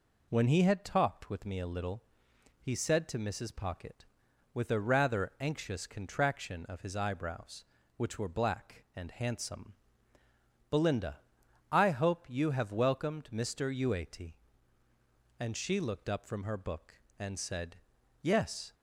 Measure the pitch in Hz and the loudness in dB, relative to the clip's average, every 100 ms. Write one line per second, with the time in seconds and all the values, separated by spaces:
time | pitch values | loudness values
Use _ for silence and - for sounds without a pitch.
0 | _ _ _ 117 120 160 180 196 - 190 | _ _ _ 4 6 6 6 4 2 2
1 | 131 - - 101 101 95 87 87 87 101 | 2 0 -8 -6 -4 -4 -2 -2 -4 -6
2 | _ _ _ _ _ _ - 120 - 160 | _ _ _ _ _ _ -4 -4 2 2
3 | 156 123 104 - 117 - 95 85 - - | 2 -4 -4 -4 -8 -4 -6 -6 -10 -16
4 | - _ _ _ _ 123 117 110 104 131 | -20 _ _ _ _ -4 0 0 4 4
5 | 143 110 92 _ 139 151 - 92 - - | 4 2 -2 _ -4 -4 -6 -8 -6 -10
6 | 95 - 143 - - 87 82 92 101 98 | -6 0 0 0 -8 -10 -8 -10 -6 -2
7 | 101 92 85 82 - - _ _ _ - | -2 -2 -6 -8 -12 -18 _ _ _ -6
8 | 117 - 98 95 113 - - - _ - | -4 -2 -4 0 0 0 -8 -20 _ -10
9 | 85 - 120 117 - - - - _ _ | -10 -4 -4 -4 -8 -10 -14 -20 _ _
10 | _ _ _ _ _ _ _ - 165 127 | _ _ _ _ _ _ _ 4 4 4
11 | 80 71 _ _ _ _ _ 160 202 127 | 0 -8 _ _ _ _ _ 4 4 4
12 | 165 170 - 123 156 131 104 104 131 135 | 2 2 -4 0 0 0 -2 2 2 2
13 | 156 156 - 110 120 - 135 131 127 92 | -4 -6 -6 -4 -4 -2 -4 0 0 0
14 | 82 - 82 - _ _ _ _ _ _ | -4 -10 -14 -14 _ _ _ _ _ _
15 | _ _ _ _ 117 110 - 196 139 98 | _ _ _ _ -6 -4 -2 0 0 -4
16 | - 101 - 104 98 104 92 80 - - | -4 -4 -4 -6 -4 -4 -4 -6 -10 -20
17 | _ _ 101 95 - 90 85 - _ _ | _ _ -8 -6 -6 -6 -6 -12 _ _
18 | _ _ 151 214 - - - _ | _ _ 2 2 0 -8 -12 _